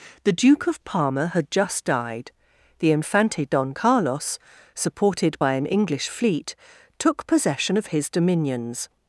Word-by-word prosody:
The 205 - +3
Duke 270 - +5
of 340 - -2
Parma 140 +1 -1
had 170 -4 -2
just 195 +1 0
died; 120 -1 -3 0.5
the 160 - +4
Infante 165 +2 +1
Don 135 -2 -1
Carlos, 250 - +1 0.4
supported 195 -5 0
by 135 -3 +1
an 135 +2 -2
English 190 -5 0
fleet, 220 - -2 0.4
took 320 -2 0
possession 205 - +1
of 215 - -1
his 150 -3 -2
dominions. 145 -10 -1
165 Hz, 140 wpm, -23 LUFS, 140-205 Hz, 0.5 s, Duke